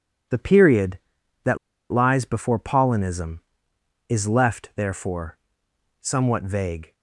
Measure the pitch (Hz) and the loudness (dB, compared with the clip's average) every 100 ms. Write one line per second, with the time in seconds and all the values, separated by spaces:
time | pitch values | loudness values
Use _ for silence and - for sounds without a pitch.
0 | _ _ _ 123 - 196 180 113 95 95 | _ _ _ -6 4 6 8 6 0 -8
1 | _ _ _ _ 127 117 _ _ _ 120 | _ _ _ _ -4 -4 _ _ _ 0
2 | 127 131 120 113 - 113 - 135 131 113 | 2 0 -2 -6 -2 -4 0 0 2 0
3 | 92 87 82 82 _ _ _ _ _ _ | -2 -6 -8 -12 _ _ _ _ _ _
4 | _ 113 104 117 123 - - - 101 95 | _ -2 0 2 2 -2 -14 -6 -6 -4
5 | 101 87 82 - _ _ _ _ _ _ | -8 -8 -10 -16 _ _ _ _ _ _
6 | - 135 127 117 95 101 92 82 80 _ | -6 -2 0 -2 -4 -4 -4 -8 -12 _